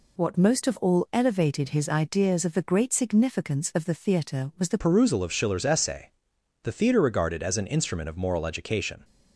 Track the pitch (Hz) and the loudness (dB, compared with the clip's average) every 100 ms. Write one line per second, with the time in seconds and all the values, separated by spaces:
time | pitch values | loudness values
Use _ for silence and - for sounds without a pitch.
0 | _ - 165 - 196 254 - 208 190 180 | _ -4 -2 4 4 4 0 0 2 2
1 | - 233 254 185 156 143 139 151 147 151 | 0 0 0 2 0 0 -2 -2 0 -2
2 | 156 196 196 175 175 185 160 185 247 - | 0 0 2 2 0 -2 0 0 0 -2
3 | 240 214 262 - - 143 165 180 160 160 | 2 2 2 -2 -2 -4 -2 -4 -4 -4
4 | - 180 147 135 135 - 180 214 170 185 | 0 0 0 -6 -6 -4 -4 0 2 4
5 | 247 113 87 - 107 92 131 156 - 69 | 4 2 -2 -2 -2 0 0 0 -2 -6
6 | - _ _ _ _ _ - - 233 247 | -14 _ _ _ _ _ -10 0 2 4
7 | 139 101 82 82 85 107 98 156 - 85 | 4 2 0 -2 -2 -4 -2 -2 -2 -6
8 | 78 85 92 85 80 80 - 107 - - | -6 -4 -2 -2 -4 -8 -6 -4 -4 -10
9 | - _ _ | -20 _ _